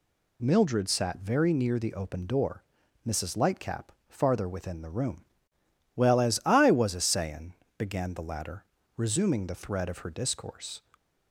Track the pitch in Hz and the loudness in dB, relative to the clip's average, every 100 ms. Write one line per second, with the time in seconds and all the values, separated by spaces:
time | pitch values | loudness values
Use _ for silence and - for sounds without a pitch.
0 | _ _ _ _ 120 202 185 113 95 - | _ _ _ _ 2 4 4 2 0 -2
1 | 90 87 95 131 165 151 123 120 113 98 | -2 -4 -2 2 2 2 2 0 -2 -6
2 | 98 92 90 135 98 - _ _ _ _ | -6 -6 -2 0 0 -4 _ _ _ _
3 | 113 107 90 104 156 185 - 85 - _ | -4 -2 -4 0 0 0 -6 -8 -10 _
4 | _ - 139 120 92 92 95 82 80 92 | _ 0 2 2 -2 -6 -8 -8 -6 -4
5 | 135 78 _ _ _ _ _ _ _ - | -4 -6 _ _ _ _ _ _ _ 2
6 | 123 123 120 110 165 240 294 139 107 87 | 4 6 4 0 4 6 6 6 2 0
7 | - 95 80 76 85 - _ _ 101 95 | -2 0 -2 -8 -14 -18 _ _ -6 -2
8 | 90 87 80 78 73 90 _ _ _ - | -4 -4 -6 -6 -6 -10 _ _ _ -4
9 | 113 117 202 120 90 90 - 98 90 87 | -2 2 2 0 -2 -8 -4 -4 -2 -6
10 | 90 80 - - - - - - _ _ | -10 -6 -4 -4 -8 -14 -16 -16 _ _
11 | _ _ _ | _ _ _